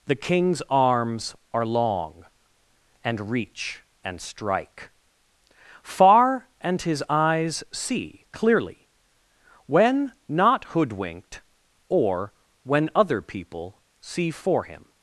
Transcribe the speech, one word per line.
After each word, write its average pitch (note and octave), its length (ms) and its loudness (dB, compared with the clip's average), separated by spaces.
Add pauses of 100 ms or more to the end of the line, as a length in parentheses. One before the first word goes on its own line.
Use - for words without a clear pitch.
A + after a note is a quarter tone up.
The C#3 80 0
King's F3 520 0
arms A#2+ 680 0 (180)
are A#2 120 0
long, G2 600 -2 (760)
and G#2 260 -4
reach - 540 -8 (200)
and F#2 160 -8
strike - 680 -6 (960)
far A#3 640 6 (120)
and F3+ 240 -2
his D3+ 260 -2
eyes D#3+ 540 0 (100)
see A2+ 580 -8
clearly F#3+ 560 0 (800)
when B3 460 2 (160)
not G3 440 2
hoodwinked G2 680 -4 (460)
or G2+ 460 -2 (300)
when D3 320 0
other D3+ 260 2
people F2 600 -12 (200)
see E3+ 300 -4
for D3 340 -2
him. D#2+ 240 -20 (140)